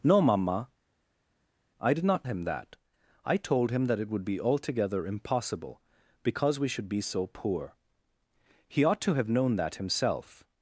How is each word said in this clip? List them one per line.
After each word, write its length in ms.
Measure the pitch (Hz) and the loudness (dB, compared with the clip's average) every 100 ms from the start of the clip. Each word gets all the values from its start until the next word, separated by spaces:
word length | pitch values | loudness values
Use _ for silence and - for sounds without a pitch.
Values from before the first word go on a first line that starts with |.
"No, 160 | 143 202 | 6 6
mamma; 500 | 143 101 92 92 123 _ _ _ _ _ _ _ _ _ _ _ | 6 4 2 -2 -6 _ _ _ _ _ _ _ _ _ _ _
I 120 | 117 | 0
did 100 | 147 | 2
not 240 | 190 185 | 2 0
him 220 | 127 95 | -2 -4
that. 320 | 85 69 - - _ _ _ _ | -4 -6 -10 -20 _ _ _ _
I 120 | - 190 | -2 -2
told 340 | - 131 120 | 0 0 2
him 160 | 127 127 | 0 0
that 140 | 107 | 0
it 80 | 107 | -2
would 160 | 107 | -4
be 160 | 92 95 | -4 -2
altogether 680 | 107 143 - 120 101 98 87 | 0 0 -2 -2 0 -2 -4
impossible, 760 | 104 - 127 - 87 67 - _ _ _ _ | -6 -2 -2 -2 -8 -10 -14 _ _ _ _
because 360 | 117 - 143 139 | -4 0 0 0
we 100 | 139 | -2
should 200 | - 98 | -4 -4
be 140 | 101 | -4
so 240 | - 95 92 | -2 -4 -4
poor." 500 | - 107 87 69 _ _ _ _ _ _ _ _ _ _ | -6 -4 -4 -6 _ _ _ _ _ _ _ _ _ _
"He 160 | - | 2
ought 200 | 151 202 | 2 2
to 100 | - | 0
have 160 | 143 110 | 0 2
known 280 | 120 131 104 | 2 2 2
that 180 | 78 | -2
himself." 720 | - 95 - 123 71 - - _ _ | -4 -4 0 0 -2 -6 -20 _ _